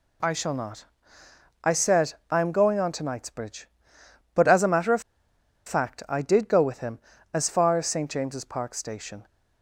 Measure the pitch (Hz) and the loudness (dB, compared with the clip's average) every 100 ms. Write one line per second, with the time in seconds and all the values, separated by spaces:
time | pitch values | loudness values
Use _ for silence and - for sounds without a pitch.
0 | _ _ 165 160 165 135 110 107 - _ | _ _ -4 -2 -4 -4 -6 -12 -20 _
1 | _ - - - _ _ 160 165 - 180 | _ -20 -20 -20 _ _ -2 0 2 2
2 | 156 - _ 165 170 180 208 208 180 - | 2 -6 _ -2 0 2 2 2 -2 -4
3 | 151 123 - - 107 - - _ _ _ | -8 -8 -10 -12 -12 -12 -20 _ _ _
4 | - _ _ - 165 180 196 170 180 233 | -20 _ _ 2 6 6 4 2 2 -2
5 | - _ _ _ _ _ - 165 123 - | -2 _ _ _ _ _ -4 -4 -4 -8
6 | - 143 139 202 214 190 139 123 120 117 | -6 -6 2 2 4 2 2 -2 -10 -10
7 | _ _ _ 160 - - 170 170 156 165 | _ _ _ -4 -2 2 2 2 -2 -4
8 | 147 143 135 131 - 131 120 - 120 107 | -4 -4 -6 -8 -10 -8 -8 -8 -10 -12
9 | - 104 107 _ _ _ | -12 -16 -20 _ _ _